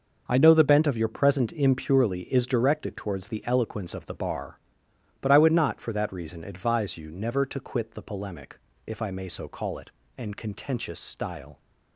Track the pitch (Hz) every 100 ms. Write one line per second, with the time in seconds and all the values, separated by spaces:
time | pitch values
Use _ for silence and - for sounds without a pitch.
0 | _ _ - 127 156 160 143 147 156 117
1 | 110 - 143 135 117 - 139 131 - 135
2 | 113 90 - 131 120 120 131 151 95 -
3 | 107 98 - 110 - 127 113 107 90 85
4 | - 85 92 76 67 - _ _ _ _
5 | _ _ 131 143 160 165 135 - - 107
6 | 107 92 82 85 87 92 117 117 101 -
7 | 78 85 113 131 135 135 - 123 110 -
8 | - 101 98 82 67 - _ _ - 110
9 | 107 95 95 - 78 - 104 76 - _
10 | _ - 110 101 110 98 - 123 - 82
11 | - - 101 82 71 73 _ _ _